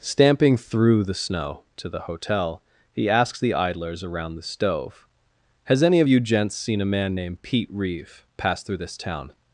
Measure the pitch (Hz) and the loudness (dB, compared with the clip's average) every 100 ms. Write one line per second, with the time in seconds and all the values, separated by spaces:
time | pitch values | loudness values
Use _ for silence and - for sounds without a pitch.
0 | - - 139 139 147 120 - 113 113 110 | -4 4 4 6 4 4 0 2 4 4
1 | 98 92 - 90 73 80 _ - - 90 | 2 -6 -6 -6 -6 -10 _ -14 -10 -10
2 | - 85 - 104 85 80 _ _ _ - | -10 -10 -4 -2 -2 -6 _ _ _ -4
3 | 107 113 120 - 123 78 90 87 85 85 | 2 2 2 0 -2 0 -2 -4 -8 -8
4 | 90 85 82 82 - - 101 78 64 - | -8 -6 -6 -10 -12 -4 -2 -2 -6 -16
5 | _ _ _ _ _ _ - 135 170 175 | _ _ _ _ _ _ 0 2 4 6
6 | 147 127 113 110 104 - - 104 98 98 | 6 4 4 2 0 -4 -2 0 0 0
7 | 98 92 90 87 - 123 - 101 95 85 | 0 -2 -6 -10 -4 -2 -2 -4 -4 -6
8 | - - _ - 113 120 - 92 87 - | -12 -20 _ -4 -2 -2 -6 -6 -8 -10
9 | - 78 65 _ _ | -8 -8 -10 _ _